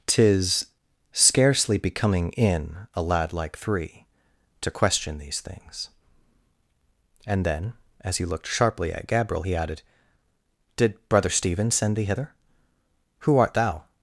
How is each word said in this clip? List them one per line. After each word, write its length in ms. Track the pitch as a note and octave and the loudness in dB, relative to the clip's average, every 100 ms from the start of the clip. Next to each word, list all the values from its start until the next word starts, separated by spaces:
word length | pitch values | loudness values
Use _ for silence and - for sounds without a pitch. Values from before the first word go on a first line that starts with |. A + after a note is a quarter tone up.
| - | 0
'Tis 600 | - G#2+ G2 F2+ - - _ _ _ _ | 4 4 4 0 -2 -6 _ _ _ _
scarcely 640 | - - - C3+ C3 - G2+ | 4 4 6 4 4 0 0
becoming 540 | F#2 - G#2+ F#2 F2 | 0 0 0 2 0
in 560 | - A2 E2+ D#2 E2 G#2+ | 2 2 2 -4 -12 -10
a 80 | - | -6
lad 320 | E2 F2 D#2+ | -2 0 -2
like 240 | F2 D#2 - | -4 -8 -8
three 500 | - G2 D#2+ - _ _ _ _ _ _ | -4 -4 -4 -14 _ _ _ _ _ _
to 100 | - | -8
question 480 | - G2+ - - D2+ | 0 0 0 -4 -10
these 220 | C#2+ - | -10 -12
things." 480 | - - - - - _ _ _ _ _ _ _ _ _ _ _ _ _ A2 | -12 -18 -18 -16 -16 _ _ _ _ _ _ _ _ _ _ _ _ _ -4
And 180 | G2 | -2
then, 300 | E2+ D2+ G#2 - _ _ | 0 -2 -6 -10 _ _
as 180 | - - | -8 -4
he 60 | |
looked 220 | F2 D#2+ - | -4 -6 -6
sharply 460 | - A#2 - E2 | 0 0 0 -6
at 140 | E2+ - | -6 -2
Gabriel, 360 | A2+ A2 E2+ | -2 -2 -4
he 160 | F2+ E2+ | -2 -4
added, 260 | D#2+ D#2 _ _ _ _ _ _ _ _ _ - | -4 -8 _ _ _ _ _ _ _ _ _ 0
"Did 320 | A#2 F#2+ _ | 0 0 _
Brother 220 | G#2 E2+ | 2 2
Stephen 400 | - F#2+ F2 A2+ | -2 -2 0 0
send 260 | - G#2+ G#2+ | 0 0 -2
thee 80 | |
hither? 300 | G2+ G2 C#3+ _ _ _ _ _ _ _ _ _ | -2 -4 -6 _ _ _ _ _ _ _ _ _
Who 180 | - C#3 | 2 4
art 160 | A2 | 4
thou?" 300 | - A2+ D#2 - _ | 2 -2 -4 -16 _